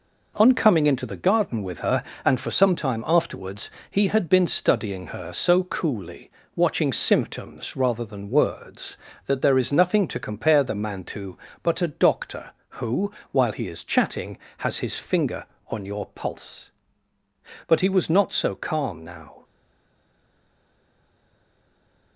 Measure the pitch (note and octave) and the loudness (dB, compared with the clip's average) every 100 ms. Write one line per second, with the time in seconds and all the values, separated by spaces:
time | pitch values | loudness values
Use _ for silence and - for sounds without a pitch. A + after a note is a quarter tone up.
0 | _ _ _ - A#3 B3+ A3 E3+ D3 C3+ | _ _ _ 4 4 6 4 6 4 2
1 | A2 F#2+ F3 A3+ G3+ A2+ F#2+ F2 G2+ B2 | -2 0 2 2 0 -2 -4 -2 0 -2
2 | - - D3 C3 A#2+ - G3 F3 C3+ A2+ | -4 -2 0 0 0 2 2 4 0 -2
3 | C3 E3+ - F#2 F#2+ G#2 - - - G3 | 2 2 2 -8 -8 -8 -12 -14 -4 0
4 | G#3 G#3+ E3+ F#3 F3 - - A#2+ G#2 F#2+ | 2 2 4 2 4 0 0 0 0 -6
5 | F2+ G#2 F2 - - F3+ F3+ - E3+ A2 | -6 -8 -8 -2 2 2 2 -4 -2 -4
6 | F2 - - _ _ - E3+ - D3 - | -8 -12 -16 _ _ -2 0 2 0 0
7 | - F#3 A2+ - F#2 D2+ - C3+ B2+ A#2 | 2 2 2 -8 -12 -12 -10 0 0 0
8 | A2 G2+ G2+ C3+ A2 - - F#2+ - - | -6 -8 0 2 2 -2 -14 -12 -14 -14
9 | - - - C3+ C#3+ C3 A#2+ C#3+ F3+ G#3 | -20 -18 -4 0 2 2 2 2 4 2
10 | F3 B2 - G#2+ D#3 D3+ B2 G#2 G#2+ G2 | 0 -4 -6 -2 2 2 2 -2 -4 -6
11 | F2 G#2+ G2 - - - - - E3+ - | -8 -8 -8 -10 -20 -6 -4 -2 -4 4
12 | E3+ - - - - _ _ - A#2 C#3 | 4 4 -8 -12 -12 _ _ -6 -2 -2
13 | G3 - - C3+ A#2+ - G2+ E2+ - - | -2 -8 -2 0 0 0 -6 -6 -2 0
14 | G#3 - F#2+ G2+ - - B2 - A2+ - | 0 -4 -8 -12 -16 -4 -4 -2 -4 -6
15 | - F3+ D3 F2 - _ _ G#2+ G2 G2+ | -2 0 0 -4 -10 _ _ -6 -4 -6
16 | G2 - B2+ - - - - _ _ _ | -8 -6 -6 -6 -14 -16 -20 _ _ _
17 | _ _ _ _ - - - E3 F#3+ F#3+ | _ _ _ _ -20 -20 0 2 4 2
18 | - F3 F#3+ - A#2+ G2 - D#3 C3 E2 | 4 2 2 0 -2 -4 -4 -2 -2 -6
19 | D#2+ E2+ D#2 - _ _ _ _ _ _ | -12 -14 -16 -20 _ _ _ _ _ _
20 | _ _ _ _ _ _ _ _ _ _ | _ _ _ _ _ _ _ _ _ _
21 | _ _ _ _ _ _ _ _ _ _ | _ _ _ _ _ _ _ _ _ _
22 | _ | _